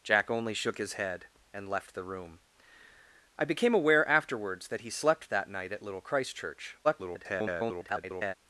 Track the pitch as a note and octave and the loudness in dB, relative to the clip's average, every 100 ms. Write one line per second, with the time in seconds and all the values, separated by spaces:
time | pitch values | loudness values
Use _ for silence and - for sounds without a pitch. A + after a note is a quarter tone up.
0 | - G#2+ G2+ A#2 A2+ G#2 A#2 G#2 G2+ - | 6 4 4 0 0 -2 -2 -2 -6 -2
1 | G2 F2+ - _ _ G2+ G2 G2 - - | -4 -4 -12 _ _ -12 -4 -6 -4 -10
2 | F#2 F#2 E2+ E2 _ _ - - - - | -8 -8 -10 -16 _ _ -20 -20 -20 -20
3 | - - _ - D#3+ D#3 A#3+ A3 D3+ D3+ | -20 -20 _ -4 -2 2 4 6 6 6
4 | C#3+ D3+ - A#2+ G2+ F2+ - A2 G#2+ - | 6 4 4 -6 -4 -6 -6 -8 -6 2
5 | D3+ D#3+ - G#2 F#2+ G2 F#2 G2+ G#2 F#2+ | 4 2 0 -2 -2 -8 -8 -8 -8 -10
6 | - C#3 C3 - F2 C#2+ - - D3+ D#3 | -2 -2 -2 -6 -10 -10 -16 -2 0 0
7 | F#2 F2 - F#2+ F2+ F2 A#2 A2+ - G2+ | -6 -8 -4 -2 0 0 -2 -4 -6 -6
8 | F#2+ F#2 G2 F#2+ | -6 -4 -4 -4